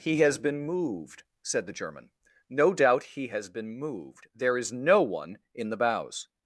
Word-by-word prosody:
"He 160 Hz, -1 st, +1 dB
has 145 Hz, -2 st, +6 dB
been 145 Hz, 0 st, -2 dB
moved," 175 Hz, +3 st, -5 dB, 0.2 s
said -, -, -1 dB
the -, -, -10 dB
German. -, -, -10 dB, 0.4 s
"No 190 Hz, -, +5 dB
doubt 130 Hz, -7 st, +5 dB
he 135 Hz, -2 st, -8 dB
has 105 Hz, -5 st, -7 dB
been 110 Hz, +2 st, -9 dB
moved. 115 Hz, -, -10 dB
There 125 Hz, -1 st, +1 dB
is 120 Hz, -1 st, -3 dB
no 125 Hz, +1 st, +6 dB
one -, -, -6 dB, 0.2 s
in -, -, -6 dB
the 110 Hz, -, -5 dB
bows." 120 Hz, -1 st, -1 dB
125 Hz, 185 wpm, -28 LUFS, 115-150 Hz, 0.4 s, has